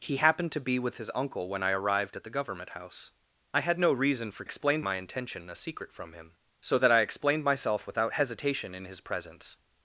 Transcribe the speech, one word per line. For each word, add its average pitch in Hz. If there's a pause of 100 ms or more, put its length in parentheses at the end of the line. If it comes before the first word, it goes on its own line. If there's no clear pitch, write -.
"He 139
happened 156
to 131
be 127
with 123
his 104
uncle 120
when 98
I 95
arrived 98
at 98
the 113
government 104
house. - (420)
I 143
had 170
no 175
reason 123
for -
explained 147
my 95
intention 92
a 87
secret -
from 85
him, 82 (240)
so -
that 123
I 113
explained 147
myself 127
without 113
hesitation 127
in 92
his 92
presence. 87 (260)